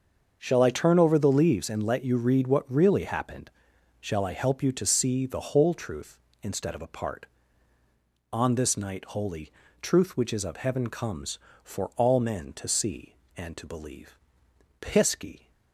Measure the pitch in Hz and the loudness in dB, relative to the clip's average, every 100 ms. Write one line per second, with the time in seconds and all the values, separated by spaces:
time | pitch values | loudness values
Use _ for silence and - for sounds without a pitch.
0 | _ _ _ _ - 127 127 123 165 175 | _ _ _ _ 2 4 4 4 4 6
1 | 160 156 143 135 170 104 - 107 107 127 | 6 6 6 6 4 2 -2 -4 -2 -2
2 | 127 123 120 131 127 139 - 131 196 135 | 0 0 4 2 4 0 0 2 4 2
3 | 82 80 - 65 - _ _ _ _ _ | -2 -6 -6 -14 -16 _ _ _ _ _
4 | - 104 95 90 131 131 139 127 104 - | -4 -2 -2 -2 -2 0 -2 -2 -2 0
5 | 131 127 131 85 - 147 160 170 - 76 | 0 -2 -4 -6 0 4 4 0 -8 -12
6 | - - _ _ 101 - - - 87 - | -12 -20 _ _ -8 -6 -8 -8 -12 -6
7 | 80 - - _ _ _ _ _ _ _ | -6 -6 -16 _ _ _ _ _ _ _
8 | _ _ _ 113 123 120 123 - 98 95 | _ _ _ 0 2 2 0 -2 -6 -8
9 | - 107 104 80 76 _ _ _ - 175 | -8 -6 -6 -6 -12 _ _ _ 2 4
10 | 185 - 117 110 98 - 131 127 123 - | 4 0 -2 -2 -6 -4 -4 -2 -4 -4
11 | 113 82 69 - - - - - 95 - | -6 -6 -8 -12 -16 -20 -12 -8 -6 0
12 | 120 131 117 101 69 - - - 110 64 | 2 4 0 -4 -8 -10 -4 -2 -2 -6
13 | - _ _ - 85 80 76 82 78 67 | -14 _ _ -12 -12 -12 -12 -12 -12 -14
14 | - _ _ _ _ _ _ _ - 208 | -20 _ _ _ _ _ _ _ 0 2
15 | - - 87 - _ _ _ | 2 -2 -10 -16 _ _ _